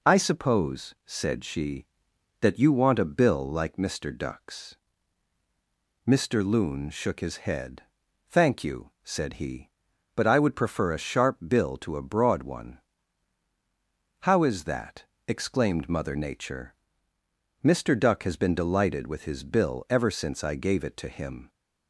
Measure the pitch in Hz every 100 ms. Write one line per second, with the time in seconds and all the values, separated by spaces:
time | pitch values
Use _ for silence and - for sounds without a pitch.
0 | - 190 - 160 139 110 76 65 - _
1 | - - 82 62 - - 73 69 - _
2 | _ _ _ _ 104 92 147 127 131 117
3 | 85 73 123 73 67 80 80 - 92 -
4 | 76 64 71 - - - - - _ _
5 | _ _ _ _ _ _ _ _ _ _
6 | - 135 - 113 98 113 85 69 73 -
7 | - - 87 - - 73 64 65 _ _
8 | _ _ _ 175 160 110 78 64 - _
9 | - - 71 - 69 64 - _ _ _
10 | _ - 107 135 147 - 117 - 92 78
11 | - 127 131 - 80 120 78 67 - 73
12 | 67 107 120 87 65 62 58 67 _ _
13 | _ _ _ _ _ _ _ _ _ _
14 | _ _ - 190 151 95 80 64 55 -
15 | _ _ - 78 - 131 110 82 69 82
16 | 71 71 73 64 - 64 64 _ _ _
17 | _ _ _ _ _ _ 139 175 - 120
18 | 120 101 95 80 92 82 85 95 98 73
19 | 62 76 - 67 69 113 80 64 - 123
20 | 117 - 82 69 76 71 92 95 73 -
21 | 73 - 69 62 65 _ _ _